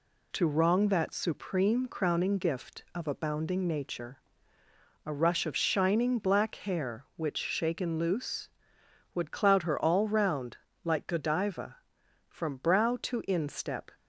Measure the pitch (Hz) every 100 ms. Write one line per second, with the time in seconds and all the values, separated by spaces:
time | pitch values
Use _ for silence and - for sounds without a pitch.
0 | _ _ _ - 165 147 165 180 208 185
1 | - - - 151 - 185 196 240 254 -
2 | 180 170 185 202 185 131 - - _ 175
3 | 156 135 156 151 160 185 180 151 139 -
4 | 120 135 _ _ _ _ _ _ _ _
5 | - 143 165 175 160 - - 208 185 214
6 | 247 247 190 202 214 - 208 175 131 113
7 | - - 160 - - - 165 165 170 160
8 | 165 220 - - - _ _ _ _ _
9 | _ 175 160 - 202 196 165 143 160 180
10 | 214 214 202 143 123 - _ _ 165 160
11 | - 170 156 160 202 175 123 - _ _
12 | _ _ _ - 160 135 160 190 233 247
13 | - 240 - 180 147 - - 131 - _